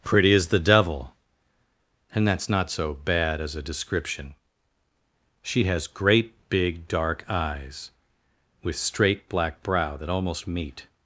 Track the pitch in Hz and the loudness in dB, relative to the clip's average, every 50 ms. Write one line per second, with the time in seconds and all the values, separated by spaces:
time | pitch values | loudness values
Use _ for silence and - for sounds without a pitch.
0 | _ - - 104 92 98 101 98 85 - - 95 80 101 107 107 101 87 76 67 | _ 4 4 6 6 6 6 4 4 2 0 2 6 6 6 6 6 2 -4 -8
1 | 62 - _ _ _ _ _ _ _ _ _ _ _ _ _ _ _ _ _ _ | -10 -14 _ _ _ _ _ _ _ _ _ _ _ _ _ _ _ _ _ _
2 | _ _ - 107 107 107 95 90 - - 98 95 92 - - - 82 76 73 69 | _ _ -2 2 2 2 2 0 0 -2 0 0 0 -2 -4 -4 -4 -4 -6 -4
3 | 71 92 87 85 82 80 78 78 78 76 78 78 69 73 76 - - - 98 85 | -2 0 2 2 2 0 -2 -4 -6 -6 -8 -8 -8 -8 -8 -8 -6 -4 -4 -4
4 | 76 - - - 69 69 69 _ _ _ _ _ _ _ _ _ _ _ _ _ | -2 -4 -10 -10 -10 -16 -16 _ _ _ _ _ _ _ _ _ _ _ _ _
5 | _ _ _ _ _ _ _ _ _ - - 127 104 92 90 82 - - _ - | _ _ _ _ _ _ _ _ _ -2 0 2 2 2 0 -2 -4 -8 _ 0
6 | 95 98 107 117 113 - _ _ _ _ - 95 90 90 80 82 82 - - 82 | 4 4 4 4 4 0 _ _ _ _ 0 0 0 0 -4 -6 -8 -4 -2 -2
7 | 80 82 82 - - - 98 87 80 76 73 71 67 65 67 - - - _ _ | 0 -2 -4 -6 -6 -6 -4 -4 -2 -4 -6 -8 -12 -14 -14 -16 -16 -18 _ _
8 | _ _ _ _ _ _ _ _ _ _ _ _ - 85 78 - - - - - | _ _ _ _ _ _ _ _ _ _ _ _ -8 -6 -6 -4 -6 -6 2 2
9 | 107 98 101 - _ _ - 90 82 80 - _ _ 98 92 90 80 76 73 71 | 2 2 2 0 _ _ -2 -2 -2 -2 -4 _ _ -2 0 0 0 -2 -6 -8
10 | 76 80 90 95 95 90 80 - - 90 87 87 80 71 - - - _ _ _ | -6 -4 -2 -2 -2 -2 -4 -6 -8 -6 -6 -6 -6 -8 -10 -16 -20 _ _ _
11 | _ | _